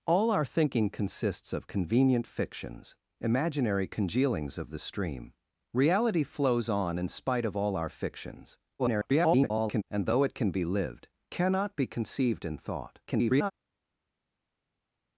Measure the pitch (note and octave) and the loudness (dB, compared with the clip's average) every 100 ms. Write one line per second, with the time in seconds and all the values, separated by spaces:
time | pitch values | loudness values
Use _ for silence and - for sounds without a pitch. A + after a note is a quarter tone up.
0 | - F3+ A3+ G3 C#3+ - D3+ A#2+ G#2 - | 2 2 4 0 0 2 2 2 0 0
1 | G2+ - G#2 - - E2+ - G2+ E2+ A#2 | -4 0 -2 -4 -6 -6 -4 -2 2 4
2 | C3+ B2 A#2+ - G2 - A#1+ A#1 - - | 4 2 0 -4 -6 -6 -10 -10 -16 -20
3 | _ _ A#2 B2 D#3+ C#3+ A#2 G2 F#2+ - | _ _ 0 0 0 0 0 0 -2 -2
4 | F#2+ G#2+ C3+ F2+ C#2+ F2 C2 D#2 - - | 0 2 2 0 -2 -6 -6 -8 -8 -4
5 | F2+ C2 A#1 _ _ _ _ B2 C#3+ F#3+ | -4 -4 -10 _ _ _ _ 2 2 2
6 | A#3 F3+ C#3 - C3+ A#2+ A#2 G2+ F2+ E2+ | 2 0 -2 0 2 2 2 0 0 0
7 | F2+ - - B2 A2+ F#2+ G#2 F#2+ E2 - | -4 -4 -2 0 -2 -2 -2 -2 -4 -4
8 | F#2 - - A1+ - - _ - A#2+ G#2+ | -6 -6 -12 -12 -18 -20 _ -2 0 0
9 | - C#3+ E3 C#3+ C#3 A2 A2 G#2 - G#2 | 2 2 4 4 2 0 0 -2 -2 -2
10 | G2 A#2+ C#3 - G#2+ F2+ E2+ F#2+ D2+ A#1 | 2 2 2 0 -2 0 0 0 -2 -6
11 | - _ _ - F#3 F#3+ G3+ - B2+ - | -20 _ _ -2 0 0 -2 -4 -4 -2
12 | A2 - B2+ G2+ E2 D2+ - E2 A#1 - | -4 0 0 0 -4 -6 -6 -6 -8 -16
13 | - A2+ A#2 C3+ G2+ _ _ _ _ _ | -4 0 4 2 0 _ _ _ _ _
14 | _ _ _ _ _ _ _ _ _ _ | _ _ _ _ _ _ _ _ _ _
15 | _ | _